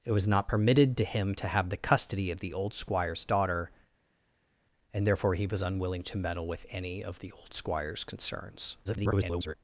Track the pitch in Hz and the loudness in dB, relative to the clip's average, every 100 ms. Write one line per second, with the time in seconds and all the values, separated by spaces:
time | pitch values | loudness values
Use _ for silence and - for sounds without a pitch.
0 | - 104 101 101 - 107 107 131 139 123 | 2 2 4 4 4 2 6 6 6 4
1 | 104 110 98 95 95 101 90 - - 135 | -2 0 -2 -2 0 0 0 -4 2 4
2 | - 98 95 82 92 80 101 - - 95 | 4 0 -2 -4 -6 -4 -2 -4 -2 0
3 | 87 82 - 101 95 87 85 - _ _ | 0 -2 0 2 2 0 -4 -12 _ _
4 | _ _ _ _ _ _ _ _ _ 104 | _ _ _ _ _ _ _ _ _ 0
5 | 101 95 101 90 101 104 92 95 90 90 | 2 4 2 0 0 0 0 -2 -2 -4
6 | 87 101 87 87 85 85 - 92 90 92 | -4 -4 -4 -4 -6 -6 -8 -10 -8 -8
7 | 101 90 95 - - - - 80 76 - | -10 -10 -12 -14 -6 -4 -2 -2 -2 -6
8 | - - - - 101 - - - - 104 | -8 -2 -2 -4 -10 -6 -6 -6 -6 0
9 | 101 98 90 87 87 - | 2 2 2 -2 -4 -6